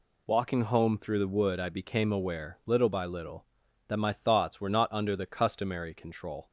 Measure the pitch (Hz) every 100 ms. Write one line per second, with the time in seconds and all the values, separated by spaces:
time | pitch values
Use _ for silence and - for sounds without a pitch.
0 | _ _ - 110 127 127 107 117 113 107
1 | - 104 95 101 101 90 90 92 - 117
2 | 107 101 92 82 76 - - 120 120 95
3 | 90 87 80 82 _ _ _ _ _ 104
4 | 107 104 - 110 82 - 98 107 113 107
5 | 104 95 92 - 113 - 95 90 85 78
6 | 87 - 85 71 -